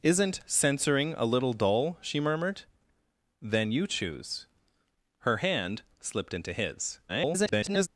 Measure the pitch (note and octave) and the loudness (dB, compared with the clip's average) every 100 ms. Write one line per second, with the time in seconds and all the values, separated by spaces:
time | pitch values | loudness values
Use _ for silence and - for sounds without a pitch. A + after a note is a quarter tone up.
0 | D#3+ F3 G3 F#3 - - D3 C#3+ - C#3 | 2 2 0 -2 -2 2 2 2 2 2
1 | D3+ D#3 A2+ B2 C3 A2 G2+ G#2+ D#3 E3+ | 0 0 2 2 2 2 4 4 0 -4
2 | - D3+ D3 D#3 F3+ G3 - _ _ _ | -4 -2 0 0 -2 -4 -14 _ _ _
3 | _ _ _ _ A2 A2 A2 B2 G3+ - | _ _ _ _ -2 0 2 0 -2 -2
4 | F2+ C#2 - - - _ _ _ _ _ | -4 -6 -10 -10 -12 _ _ _ _ _
5 | _ _ B2 A2 F#3 D#3 F2+ G#2+ - _ | _ _ 0 2 0 0 -2 -6 -10 _
6 | - G#2+ - F2+ F2 F2 F#2+ - - - | -6 -4 -4 -6 -4 -4 -4 -4 -10 -10
7 | - G2 C3+ F3+ G#3 G#2 - G3 F#3 | -8 -2 -2 0 2 2 2 0 0